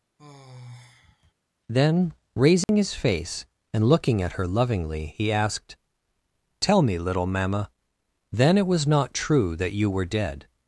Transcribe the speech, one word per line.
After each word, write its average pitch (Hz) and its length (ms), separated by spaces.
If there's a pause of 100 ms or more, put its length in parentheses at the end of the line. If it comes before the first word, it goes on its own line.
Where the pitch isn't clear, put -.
(1700)
Then, 156 440 (220)
raising 170 400
his 202 180
face 85 520 (260)
and 110 160
looking 127 340
at 87 120
her 92 120
lovingly, 90 720
he 110 160
asked: 107 460 (840)
"Tell 196 220
me, 101 160
little 90 300
mamma: 95 440 (600)
then 143 240
it 190 100
was 170 180
not 147 280
true 101 420
that 92 160
you 104 180
were 95 160
dead?" 90 420 (200)